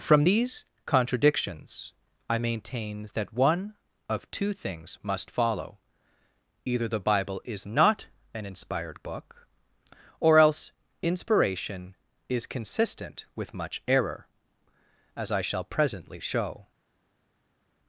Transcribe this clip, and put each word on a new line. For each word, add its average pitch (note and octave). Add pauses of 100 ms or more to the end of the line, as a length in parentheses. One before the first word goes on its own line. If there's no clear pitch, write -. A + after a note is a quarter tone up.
From D3
these A3 (220)
contradictions - (380)
I A#2
maintain A2
that G#2+
one E3+ (340)
of -
two G2+
things E2+
must G2
follow, G2+ (840)
either A#2
the G2+
Bible G2
is G#2
not D#3 (280)
an G#2+
inspired F2
book, - (720)
or D#3
else D#3 (300)
inspiration G#2 (340)
is B2
consistent - (100)
with G#2
much E2+
error, B2 (920)
as A2
I G2
shall F#2
presently G2+
show. G2+ (1200)